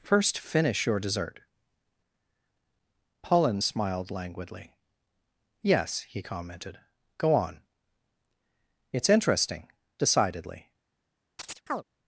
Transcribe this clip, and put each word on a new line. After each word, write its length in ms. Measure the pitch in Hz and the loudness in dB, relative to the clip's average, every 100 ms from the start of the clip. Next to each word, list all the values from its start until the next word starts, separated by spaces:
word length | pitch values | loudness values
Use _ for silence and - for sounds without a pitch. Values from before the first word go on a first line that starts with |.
First 380 | - 202 202 - | 4 2 2 -4
finish 480 | - 156 156 101 - | -2 2 2 2 0
your 120 | 104 | 0
dessert." 420 | 101 104 87 - _ _ _ _ _ _ _ _ _ _ _ _ _ _ _ _ _ _ | 0 -2 -4 -8 _ _ _ _ _ _ _ _ _ _ _ _ _ _ _ _ _ _
Pollen 400 | - 175 147 101 | 2 4 4 0
smiled 540 | - 113 101 92 95 | -2 -2 -2 -4 -6
languidly. 640 | 98 90 90 87 95 95 _ _ _ _ _ _ _ _ _ | -8 -8 -10 -10 -12 -16 _ _ _ _ _ _ _ _ _
"Yes," 420 | 202 147 82 - | 2 2 2 -8
he 200 | - 107 | -8 -10
commented, 560 | - 92 87 87 95 87 _ _ _ - | -8 -8 -8 -10 -14 -16 _ _ _ -2
"go 160 | 160 | 2
on. 280 | 139 82 80 _ _ _ _ _ _ _ _ _ _ _ _ _ | 2 0 -10 _ _ _ _ _ _ _ _ _ _ _ _ _
It's 180 | 127 - | -2 4
interesting, 600 | 214 170 92 - 82 - _ _ _ | 4 4 2 0 -6 -12 _ _ _
decidedly. 760 | 143 - 98 85 90 87 - _ _ _ _ _ _ - - - - 254 - _ | 2 4 2 -2 -10 -14 -18 _ _ _ _ _ _ -20 -16 -18 -8 -8 -8 _